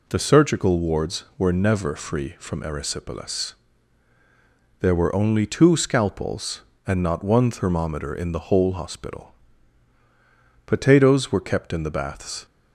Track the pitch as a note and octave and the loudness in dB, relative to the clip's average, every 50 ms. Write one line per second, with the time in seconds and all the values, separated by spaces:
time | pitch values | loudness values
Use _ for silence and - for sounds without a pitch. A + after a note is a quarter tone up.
0 | _ _ - G2 - - C#3+ D3 D3+ - A#2+ - - F#2+ F2+ E2+ E2+ E2 D#2+ D#2 | _ _ -4 -4 2 4 6 6 6 4 0 0 2 2 2 2 0 0 0 -2
1 | D#2+ D#2+ - - - _ _ - F#2+ F2+ F2+ F#2 G2 G#2+ A2 F#2+ F#2+ D2 D2 - | -2 -4 -6 -12 -14 _ _ 0 0 2 2 2 2 2 0 0 -2 -6 -6 -6
2 | - - - D2+ C#2 D#2 - _ - - - D#2+ - D#2 D2+ C#2+ C#2+ - - - | -8 -6 -6 -6 -6 -8 -10 _ -12 -10 -10 -8 -8 -8 -8 -8 -8 -8 -10 -10
3 | - - A1+ - - - - - - - - _ _ _ _ _ _ _ _ _ | -10 -12 -12 -12 -10 -10 -8 -8 -8 -10 -12 _ _ _ _ _ _ _ _ _
4 | _ _ _ _ _ _ _ _ _ _ _ _ _ _ _ _ - F#2 F2+ E2+ | _ _ _ _ _ _ _ _ _ _ _ _ _ _ _ _ 0 2 2 2
5 | E2+ E2 - G2 G#2 A2 A2 G#2+ G#2 - - - D#3+ F3 E3+ - - - - B2+ | 2 0 2 2 2 2 2 2 0 -2 4 4 6 6 6 2 0 -2 0 0
6 | G#2+ G2 - - - - - G#2 - - - - _ _ _ _ _ - F#2+ F2+ | 0 0 -4 -6 -8 -8 -8 -8 -10 -12 -12 -14 _ _ _ _ _ -4 -2 -2
7 | F2+ E2 E2+ E2 - G2 A2 A#2+ B2+ A#2+ - - - F#2 F2 E2 E2 E2 D2+ D2 | 0 -2 -2 -4 0 2 2 2 2 2 0 -2 -2 0 0 0 -2 -2 -4 -6
8 | C#2+ C#2+ D2 - F2 E2+ E2 D#2+ - - G2+ F#2+ F#2 F#2 F#2 F2+ - - - - | -8 -8 -8 -6 -6 -4 -6 -6 -2 2 2 4 4 2 -2 -4 -10 -12 -14 -14
9 | - - - - - - _ _ _ _ _ _ _ _ _ _ _ _ _ _ | -14 -14 -14 -14 -16 -20 _ _ _ _ _ _ _ _ _ _ _ _ _ _
10 | _ _ _ _ _ _ _ _ _ _ _ _ _ - A2 G#2 - C3 C#3 C#3+ | _ _ _ _ _ _ _ _ _ _ _ _ _ -4 -4 0 4 6 6 8
11 | C3+ C3 C#3 C3+ B2 - - F#2+ - - G2+ F#2 - _ F2+ E2 D#2 D#2 D2+ D2 | 8 6 4 2 0 -2 -2 -4 -2 -2 -4 -4 -4 _ -6 -6 -6 -4 -4 -6
12 | C#2 C#2 C#2+ - - - - - - _ _ _ _ _ | -6 -6 -10 -14 -14 -14 -14 -14 -14 _ _ _ _ _